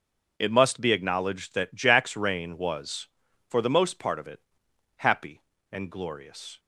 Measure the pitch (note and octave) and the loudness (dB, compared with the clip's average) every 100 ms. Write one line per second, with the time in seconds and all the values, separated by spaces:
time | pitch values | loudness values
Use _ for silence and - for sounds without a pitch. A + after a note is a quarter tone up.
0 | _ _ _ _ G#2 A2+ C3 - A#2 G#2 | _ _ _ _ 2 6 6 4 0 2
1 | F#2 F#2 F#2+ F#2+ F2 G2 F2+ - B2 A#2+ | 0 -2 -2 -6 -6 -6 -6 0 6 6
2 | - A2 G2+ F2+ E2+ E2+ F2 D2+ C#2+ - | 4 -4 -2 -2 -6 -6 -4 -4 -8 -12
3 | - _ _ _ _ A#2+ A#2+ D#3 F#3 - | -14 _ _ _ _ -2 2 2 0 -4
4 | - D#2+ D2+ D2 _ _ _ _ _ _ | -6 -6 -10 -18 _ _ _ _ _ _
5 | B2+ G#2 D#2 D2 _ _ _ G2 F#2+ F#2+ | 0 2 -4 -20 _ _ _ -10 -10 -8
6 | F2 C#2+ C#2+ - - - | -8 -10 -16 -18 -18 -18